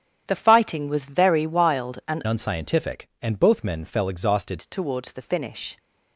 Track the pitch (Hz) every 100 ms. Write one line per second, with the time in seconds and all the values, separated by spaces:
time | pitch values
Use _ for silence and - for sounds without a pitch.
0 | _ _ - 190 - 226 226 156 147 147
1 | 135 143 185 160 156 170 170 135 123 127
2 | - 156 110 113 - 85 78 160 - 64
3 | - _ 117 104 190 226 104 80 80 110
4 | 95 90 107 101 - 87 - - 160 127
5 | - - - 175 120 113 - - _ _
6 | _